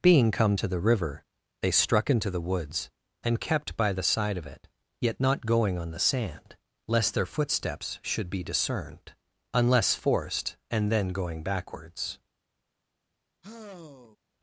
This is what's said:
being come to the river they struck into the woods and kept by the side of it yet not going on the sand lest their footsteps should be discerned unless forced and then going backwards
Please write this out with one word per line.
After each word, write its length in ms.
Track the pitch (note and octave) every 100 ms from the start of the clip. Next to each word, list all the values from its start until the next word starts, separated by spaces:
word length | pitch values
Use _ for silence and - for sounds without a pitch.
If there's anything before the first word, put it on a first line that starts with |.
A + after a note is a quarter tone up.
being 280 | F3+ E3 A2+
come 260 | - G#2+ G2+
to 120 | F#2
the 120 | F2+
river 460 | G2 A2+ D#2+ D2 _ _ _ _
they 100 | F#2+
struck 380 | - - G#2+ -
into 200 | A#2+ G2+
the 100 | F2+
woods 500 | E2+ F#2 D2+ - - _ _ _
and 160 | A#2 A#2
kept 380 | - D#3 - -
by 160 | G#2+
the 120 | F#2
side 340 | - - G#2+ F#2
of 80 | D#2
it 200 | C#2 _ _ _ _
yet 180 | A#2 A2
not 260 | C3 C#3 A2
going 320 | A#2 G#2+ F2+
on 140 | E2
the 80 | D#2+
sand 560 | - C3 G#2 D2+ _ - _ _ -
lest 260 | A#2 A2
their 120 | A#2 F#2+
footsteps 760 | - D3 - - D2 - -
should 280 | - - F#2
be 120 | F#2
discerned 680 | F2 E2 - A#2+ D2 - - - _ _ _
unless 440 | A#2+ A#2+ B2+ - -
forced 600 | C#3+ A2 D#2 - - - _
and 220 | A2+ G#2
then 160 | A2 F#2
going 340 | F#2 F2 D#2+
backwards 760 | D#2+ F#2+ - D#2 D#2+ - - - _ _ _ _ _ _ _ _ _ _ _ _ G3 A3+ G#3+ F#3 D#3+ C3+ A#2 G#2 _ _